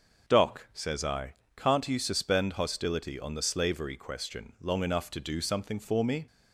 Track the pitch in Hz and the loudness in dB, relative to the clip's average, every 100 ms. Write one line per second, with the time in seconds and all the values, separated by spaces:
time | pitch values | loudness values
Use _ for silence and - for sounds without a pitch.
0 | _ _ _ 120 85 - - - - 73 | _ _ _ 8 8 2 -18 -8 -4 -2
1 | 76 67 67 - _ - 135 139 135 127 | -2 -4 -6 -14 _ -2 2 2 2 -2
2 | - 95 - 95 95 - 85 - 90 85 | 0 -4 2 2 2 0 -2 0 -2 -2
3 | 76 67 71 76 - 90 87 80 73 67 | -4 -8 -6 -2 -2 0 0 0 -6 -8
4 | - 64 - 65 53 _ 87 92 90 87 | -10 -8 -8 -10 -14 _ -2 0 2 0
5 | - - 73 78 - 101 - 107 - 113 | -2 -10 -4 -4 -2 -4 -4 -10 -2 0
6 | 117 147 156 _ _ | 0 -2 -8 _ _